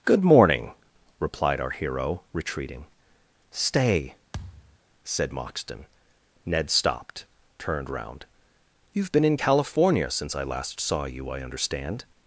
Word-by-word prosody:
"Good 195 - +5
morning!" 160 -5 +7 0.5
replied - - -1
our - - -3
hero, 65 0 -4
retreating. 70 - -7 0.6
"Stay!" 100 - +1 0.9
said - - -2
Moxton. - - -9 0.6
Ned 80 -3 -2
stopped, - - +1 0.3
turned 75 -4 -5
round. 65 -2 -10 0.7
"You've 200 -2 -3
been 150 -1 +4
in 155 -1 +3
California, 145 +6 +3
since - - -3
I 70 - -5
last 65 -2 -6
saw 70 - -1
you, 65 0 -9
I 65 +1 -7
understand?" 65 -1 -5
80 Hz, 115 wpm, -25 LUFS, -, 0.9 s, morning